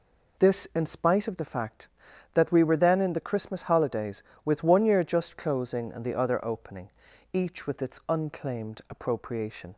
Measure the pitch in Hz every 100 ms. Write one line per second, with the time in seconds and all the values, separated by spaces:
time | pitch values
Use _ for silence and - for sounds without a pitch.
0 | _ _ _ _ 190 190 - 170 160 -
1 | 165 196 214 180 151 131 110 _ - _
2 | - - _ - 160 170 156 156 175 190
3 | 190 160 - 202 - - - 165 143 113
4 | 107 98 _ _ - 151 160 185 220 196
5 | 160 170 - - 165 135 123 120 117 -
6 | 117 117 123 123 117 110 - 95 92 _
7 | _ - _ 185 180 - - 135 127 -
8 | - 160 156 - 139 120 110 107 _ -
9 | - 117 - 117 107 - 87